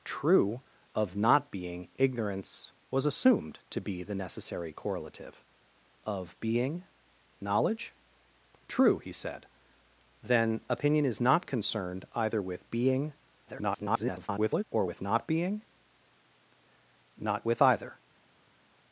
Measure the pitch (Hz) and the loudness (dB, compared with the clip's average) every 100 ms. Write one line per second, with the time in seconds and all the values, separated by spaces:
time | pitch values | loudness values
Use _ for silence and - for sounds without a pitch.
0 | - - 147 185 101 123 _ _ _ - | -8 -4 4 4 4 -2 _ _ _ -2
1 | 101 95 110 139 - 95 90 87 92 - | -2 2 4 4 2 -8 -6 -8 -12 0
2 | 135 120 107 98 - - - _ _ 135 | 0 2 -2 -2 -2 -2 -4 _ _ -2
3 | 143 - 262 202 78 - _ 117 101 90 | 0 2 2 2 -2 -14 _ -6 -4 -6
4 | 90 98 92 - - 92 85 - 104 92 | -6 -6 -6 -6 -4 -4 -6 -6 -6 -4
5 | 78 - 67 - _ _ _ _ _ _ | -6 -12 -16 -18 _ _ _ _ _ _
6 | - 98 87 - 113 117 127 175 180 _ | -6 -6 -6 -6 -2 0 0 -4 -12 _
7 | _ _ _ _ 101 104 165 220 - _ | _ _ _ _ -2 2 2 -2 -8 _
8 | _ _ _ _ _ - - - 262 101 | _ _ _ _ _ -20 -6 4 4 4
9 | - - 85 71 - _ _ _ _ _ | -2 -4 -4 -6 -14 _ _ _ _ _
10 | _ _ 110 120 113 110 - 120 147 151 | _ _ 2 4 4 0 -2 0 2 2
11 | 143 107 123 165 - 123 - 107 90 92 | 0 2 4 4 2 -2 -2 -2 -4 -6
12 | - 117 110 107 92 87 _ 117 127 131 | -8 -4 -2 -2 -4 -8 _ 0 2 2
13 | 151 - _ _ _ 117 104 104 104 110 | -2 -8 _ _ _ -4 -2 -2 0 0
14 | 110 92 92 101 107 170 214 113 92 85 | 0 -4 -6 0 0 0 0 0 0 -2
15 | 98 113 - 160 180 214 _ _ _ _ | -2 -2 0 -2 -2 -6 _ _ _ _
16 | _ _ _ _ _ _ _ _ _ _ | _ _ _ _ _ _ _ _ _ _
17 | _ - 107 104 113 117 135 110 123 - | _ -6 -4 -2 0 4 6 4 -2 -16
18 | _ _ _ _ _ _ _ _ _ | _ _ _ _ _ _ _ _ _